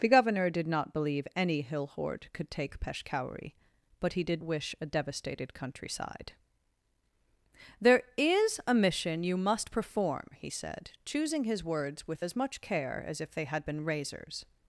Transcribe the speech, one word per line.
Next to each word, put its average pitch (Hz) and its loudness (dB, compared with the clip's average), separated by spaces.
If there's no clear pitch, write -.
The 226 4
governor 220 8
did 165 0
not 160 0
believe 147 0
any 175 2
hill 143 -4
horde - -6
could - -8
take - -6
Peshkhauri, - -6
but 175 0
he 180 0
did 165 -2
wish 160 -4
a 156 -4
devastated 139 -4
countryside. - -8
'There 240 8
is 381 4
a 247 4
mission 175 4
you 180 0
must 202 0
perform,' 196 -2
he - -12
said, - -10
choosing 302 -2
his 214 -2
words 151 -4
with 160 -4
as 175 -4
much 269 -4
care 143 -2
as 156 -6
if 156 -8
they 160 -2
had 151 -4
been 151 -4
razors. - -6